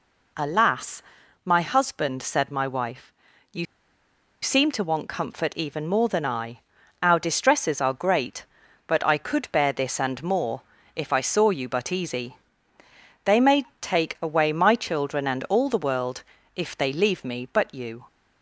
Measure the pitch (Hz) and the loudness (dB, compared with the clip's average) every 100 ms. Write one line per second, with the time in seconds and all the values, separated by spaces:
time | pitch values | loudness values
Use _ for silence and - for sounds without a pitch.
0 | _ _ _ - 147 180 220 127 - - | _ _ _ -6 -2 2 2 2 -8 -16
1 | - - _ _ - 170 160 262 269 - | -20 -20 _ _ 2 2 4 2 0 -4
2 | 147 131 - 151 139 139 135 131 120 123 | -4 -4 -2 0 0 -2 -2 -2 -4 -8
3 | - _ _ _ _ - 170 _ _ _ | -20 _ _ _ _ -10 -10 _ _ _
4 | _ _ _ _ - 269 294 - 170 156 | _ _ _ _ -2 2 2 0 -2 -2
5 | - - 160 - 160 - 151 151 156 208 | -4 -6 -8 -4 -6 -4 -6 -6 -2 0
6 | 233 175 143 117 113 123 _ _ _ _ | 0 0 -2 -4 -6 -12 _ _ _ _
7 | 175 170 165 - 262 202 - 143 135 131 | 2 4 2 2 2 2 0 0 -2 0
8 | 180 175 123 - - _ _ _ - 160 | 0 0 0 -10 -20 _ _ _ -2 0
9 | - 151 - 294 - 156 143 131 131 - | 2 0 0 -4 0 2 2 0 -4 -2
10 | 131 123 165 190 120 127 _ _ _ - | -2 -2 -2 0 0 -4 _ _ _ -10
11 | 147 135 - - 214 156 127 127 - 185 | -2 0 0 2 2 2 -2 -4 -4 -4
12 | 175 123 123 - _ _ _ _ _ - | -4 -6 -8 -14 _ _ _ _ _ -20
13 | - _ - 220 262 285 247 _ - 180 | -20 _ 2 6 6 4 0 _ -2 0
14 | 165 - 160 156 156 160 190 240 - 156 | 0 -4 -2 2 2 4 4 4 0 -2
15 | 143 147 139 131 - 208 269 233 147 127 | -2 -2 -2 -4 0 0 2 0 0 -2
16 | 123 127 - _ _ - - - 139 143 | -4 -8 -16 _ _ -10 -10 -4 -4 2
17 | 208 180 127 123 127 - 123 135 120 117 | 0 0 -6 -8 -2 -2 -2 -6 -10 -12
18 | 120 _ _ _ | -18 _ _ _